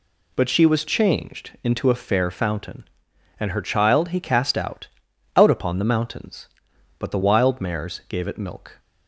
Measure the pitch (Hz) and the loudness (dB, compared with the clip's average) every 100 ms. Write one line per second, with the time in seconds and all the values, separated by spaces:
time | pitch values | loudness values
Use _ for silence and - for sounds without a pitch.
0 | _ _ _ - 165 - 160 151 - - | _ _ _ -2 0 4 4 4 -2 0
1 | 208 123 - - - - 120 120 131 120 | 2 0 -4 -16 -18 -6 -2 0 2 0
2 | - 98 90 - 110 107 - - - _ | 0 0 0 -2 -2 -2 -6 -16 -18 _
3 | _ _ _ _ 104 98 92 107 107 131 | _ _ _ _ -4 -4 -4 0 4 2
4 | 170 175 - 123 135 - 87 - - _ | 0 -6 0 0 0 -4 -6 -10 -20 _
5 | _ _ _ - 202 131 90 90 107 117 | _ _ _ 4 6 4 0 0 0 0
6 | 117 - - - - _ _ _ _ _ | -2 -8 -14 -18 -20 _ _ _ _ _
7 | 98 98 98 107 131 127 92 82 85 - | -4 0 2 4 2 0 -4 -4 -6 -12
8 | _ 92 90 - 95 - - - _ _ | _ -6 -6 -6 -8 -10 -18 -20 _ _